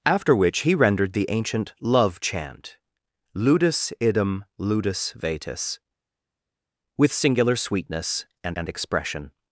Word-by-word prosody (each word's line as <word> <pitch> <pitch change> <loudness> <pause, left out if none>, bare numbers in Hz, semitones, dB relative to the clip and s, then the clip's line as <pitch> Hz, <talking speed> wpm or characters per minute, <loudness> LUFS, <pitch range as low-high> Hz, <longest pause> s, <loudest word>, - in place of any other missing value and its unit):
After - - +4
which 85 - +3
he 165 +5 +3
rendered 100 - +3
the 100 -2 -1
ancient 110 0 -2
love 115 -6 +2
chant, - - -6 0.6
"Ludus 155 - +3
idem, 100 -3 +1
ludus 100 -1 -2
vetus," 80 -2 -5 1.2
with 145 +1 +4
singular 125 -4 +3
sweetness 90 -7 -3 0.2
and 85 0 -6
and 85 -2 -5
expression. 75 -2 -4
105 Hz, 115 wpm, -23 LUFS, 95-120 Hz, 1.2 s, After